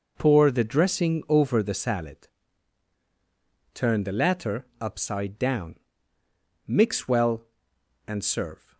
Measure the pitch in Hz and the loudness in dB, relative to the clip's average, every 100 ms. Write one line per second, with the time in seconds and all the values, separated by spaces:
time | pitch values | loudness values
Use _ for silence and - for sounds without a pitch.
0 | _ _ 151 147 147 127 107 139 185 - | _ _ 4 6 6 2 0 2 0 0
1 | 165 160 - 151 143 117 101 95 - 98 | -2 -2 2 2 4 0 0 -4 -4 -4
2 | 76 71 _ _ _ _ _ _ _ _ | -6 -14 _ _ _ _ _ _ _ _
3 | _ _ _ _ _ _ _ - 120 110 | _ _ _ _ _ _ _ -4 0 0
4 | 98 101 160 185 113 110 - _ 110 - | -2 0 0 0 -4 -6 -8 _ -10 -8
5 | - 101 101 104 127 123 82 - _ _ | -6 -4 -6 -2 -2 -2 -6 -14 _ _
6 | _ _ _ _ _ _ - 131 226 - | _ _ _ _ _ _ -4 0 2 0
7 | - 120 120 113 _ _ _ _ _ _ | -2 0 2 -2 _ _ _ _ _ _
8 | - 104 - - 85 - _ | -8 -6 -4 -4 -6 -10 _